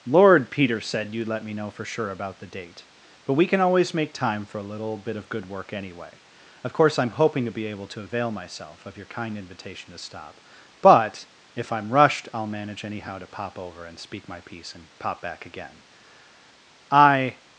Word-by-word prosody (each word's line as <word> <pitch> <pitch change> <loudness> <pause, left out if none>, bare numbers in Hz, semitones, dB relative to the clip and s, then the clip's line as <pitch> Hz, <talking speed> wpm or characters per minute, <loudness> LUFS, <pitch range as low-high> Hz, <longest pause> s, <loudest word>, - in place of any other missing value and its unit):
"Lord 165 - +7
Peter 125 -7 +1
said 105 +1 -5
you'd 115 -1 -5
let 110 0 -5
me 105 - -9
know 105 0 -8
for 100 - -12
sure 115 -4 -6
about 95 0 -10
the 100 - -15
date, 90 -2 -15 0.4
but 135 - 0
we 170 +5 +4
can 195 0 +1
always 180 -1 +3
make 155 -2 -3
time 105 -1 -3
for 105 - -11
a 100 -1 -10
little 110 +1 -8
bit 110 +2 -9
of 105 -1 -12
good 110 -4 -8
work 95 +2 -11
anyway. 95 -4 -13 0.4
Of - - -6
course 155 -1 +3
I'm 125 -4 +1
hoping 155 -3 +1
to 115 - -6
be 110 -1 -7
able 100 -2 -10
to 110 - -12
avail 120 +3 -4
myself 105 -2 -13
of - - -15
your - - -16
kind 115 -2 -8
invitation 95 -3 -15
to - - -19
stop, - - -15 0.4
but - - +7 0.3
if 120 -1 -8
I'm 110 -2 -5
rushed, 145 +2 +5
I'll 110 -2 -6
manage 105 0 -9
anyhow 105 -2 -10
to 90 - -15
pop - - -11
over 90 -2 -13
and 85 -1 -17
speak - - -14
my - - -13
piece 85 -1 -15
and 85 -2 -21
pop - - -6
back - - -10
again." - - -16 1.1
"I 140 -3 +6
110 Hz, 210 wpm, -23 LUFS, 100-135 Hz, 1.1 s, Lord